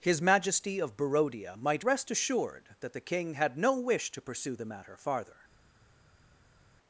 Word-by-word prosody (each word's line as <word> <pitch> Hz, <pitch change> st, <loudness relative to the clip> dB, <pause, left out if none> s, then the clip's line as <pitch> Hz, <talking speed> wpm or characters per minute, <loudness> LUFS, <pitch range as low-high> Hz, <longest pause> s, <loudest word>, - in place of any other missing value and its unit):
His 175 Hz, -3 st, +3 dB
Majesty 195 Hz, +2 st, +4 dB
of 115 Hz, -8 st, -4 dB
Barodia 145 Hz, -7 st, 0 dB
might 150 Hz, -, 0 dB
rest 270 Hz, +4 st, +1 dB
assured 265 Hz, -, 0 dB
that -, -, -9 dB
the -, -, -8 dB
King 175 Hz, -3 st, -3 dB
had 150 Hz, 0 st, 0 dB
no 265 Hz, +3 st, +4 dB
wish 245 Hz, -1 st, 0 dB
to -, -, -9 dB
pursue 130 Hz, 0 st, -6 dB
the 115 Hz, 0 st, -9 dB
matter 110 Hz, -1 st, -13 dB
farther. -, -, -5 dB
170 Hz, 155 wpm, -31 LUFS, 140-200 Hz, -, Majesty